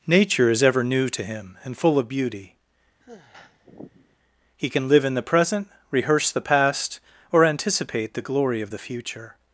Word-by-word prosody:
Nature 180 - +4
is 115 +4 +2
ever 130 -1 +4
new 130 +1 0
to - - -5
him, 105 -4 -12
and 125 -2 -11
full 160 -4 +3
of 120 -5 -3
beauty. 115 -9 -6 2.0
He - - -4
can 135 -3 -2
live 145 -1 +6
in 135 -1 -2
the 125 - -2
present, 185 +5 +1 0.2
rehearse 150 +3 +2
the - - -3
past, 140 -1 +1 0.3
or 165 -1 +6
anticipate 150 - -2
the - - -5
glory 130 -4 -2
of 105 0 -10
the 105 - -10
future. 120 -2 -11
135 Hz, 165 wpm, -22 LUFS, 120-150 Hz, 2.0 s, live